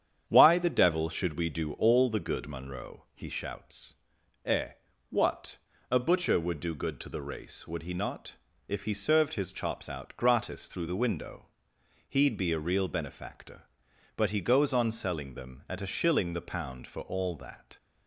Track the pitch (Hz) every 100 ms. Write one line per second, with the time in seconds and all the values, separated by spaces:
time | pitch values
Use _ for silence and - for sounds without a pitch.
0 | _ _ _ 113 151 175 175 117 92 80
1 | 80 - 90 76 82 76 78 - 110 123
2 | 127 107 82 71 67 67 67 64 53 50
3 | _ _ 78 - 71 57 _ - - _
4 | _ _ _ _ - 98 62 - _ _
5 | _ - - - - - _ _ _ 127
6 | 127 175 - 92 82 80 85 76 82 71
7 | 71 71 69 62 57 - - 82 87 87
8 | 110 139 - - _ _ - 101 - 104
9 | - 156 151 - 90 - 85 - - 67
10 | - - 120 117 - 71 - 92 82 95
11 | 120 87 53 52 - _ _ _ _ _
12 | _ 135 143 101 90 80 78 95 95 87
13 | 71 - 65 - - - _ _ _ _
14 | _ - 104 101 92 131 147 127 117 110
15 | 95 82 69 64 64 64 - 92 95 -
16 | 170 131 87 85 - 90 73 64 - -
17 | - 95 92 80 64 - _ - _ _